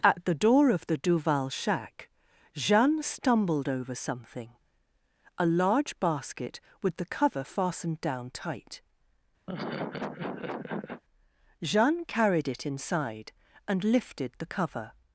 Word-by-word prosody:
At 175 Hz, -, +6 dB
the 180 Hz, -, +3 dB
door 250 Hz, -, +7 dB
of 175 Hz, -7 st, -2 dB
the 160 Hz, -, +1 dB
Duval 150 Hz, -4 st, +2 dB
shack, 135 Hz, -, -3 dB, 0.4 s
Jeanne 230 Hz, -, +4 dB
stumbled 200 Hz, -, +2 dB
over 130 Hz, -1 st, -3 dB
something 120 Hz, -1 st, -7 dB, 0.8 s
a 180 Hz, -, +2 dB
large 185 Hz, -, +3 dB
basket -, -, -3 dB, 0.2 s
with 185 Hz, -3 st, 0 dB
the 180 Hz, -, -4 dB
cover 275 Hz, -, +1 dB
fastened 170 Hz, 0 st, -3 dB
down 125 Hz, -1 st, -4 dB
tight. 125 Hz, -, -9 dB, 2.8 s
Jeanne 230 Hz, -, +3 dB
carried 200 Hz, -, +2 dB
it 125 Hz, -1 st, -4 dB
inside 135 Hz, -5 st, -4 dB, 0.3 s
and 195 Hz, -3 st, 0 dB
lifted 210 Hz, -, +1 dB
the -, -, -7 dB
cover. -, -, -4 dB
170 Hz, 110 wpm, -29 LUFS, 135-215 Hz, 2.8 s, door